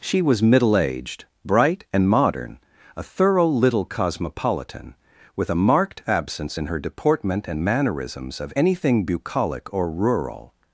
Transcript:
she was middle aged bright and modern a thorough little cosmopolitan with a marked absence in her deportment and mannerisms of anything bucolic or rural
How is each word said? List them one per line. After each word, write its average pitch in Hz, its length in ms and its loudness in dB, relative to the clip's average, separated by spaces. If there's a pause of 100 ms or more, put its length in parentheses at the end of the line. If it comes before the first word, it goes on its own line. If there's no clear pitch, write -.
she 185 200 0
was 127 180 2
middle 113 340 6
aged 65 500 -2 (200)
bright 143 480 2
and 95 160 4
modern 67 480 0 (400)
a 87 60 -8
thorough 190 420 2
little 120 400 2
cosmopolitan 80 1080 -4 (400)
with 92 160 -2
a 85 100 2
marked 147 460 2
absence 78 500 -4
in 80 120 -4
her 82 120 -4
deportment 98 720 -2
and 80 180 -2
mannerisms 73 720 -4
of 73 140 -8
anything 143 520 2
bucolic 85 680 -4
or 92 160 -2
rural 76 640 -4 (200)